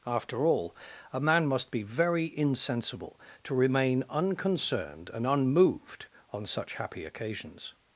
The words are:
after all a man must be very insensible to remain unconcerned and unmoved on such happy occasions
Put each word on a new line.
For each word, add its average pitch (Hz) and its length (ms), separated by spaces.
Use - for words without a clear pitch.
after 120 400
all 113 300
a 131 60
man 156 280
must 135 240
be 113 120
very 165 540
insensible 123 800
to - 100
remain 131 560
unconcerned 143 1000
and 117 160
unmoved 139 800
on 104 140
such - 300
happy 95 300
occasions 78 680